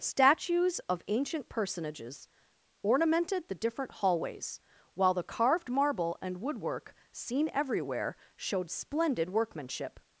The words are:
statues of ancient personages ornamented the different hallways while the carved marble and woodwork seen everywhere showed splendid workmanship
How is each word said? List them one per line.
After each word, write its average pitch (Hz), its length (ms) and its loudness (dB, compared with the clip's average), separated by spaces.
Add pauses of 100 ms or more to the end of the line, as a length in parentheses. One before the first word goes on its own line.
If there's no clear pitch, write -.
statues 339 760 4 (100)
of 180 200 0
ancient 269 380 -2
personages 156 800 -4 (540)
ornamented 330 680 2
the 190 60 -4
different 233 380 -4
hallways 156 680 -2 (360)
while 185 180 4
the 170 80 0
carved 254 480 2
marble 240 540 0
and 185 180 -4
woodwork 185 540 -4 (160)
seen 285 420 -2
everywhere 143 640 -2 (180)
showed 185 360 -2
splendid 277 580 -2
workmanship 165 720 -4 (200)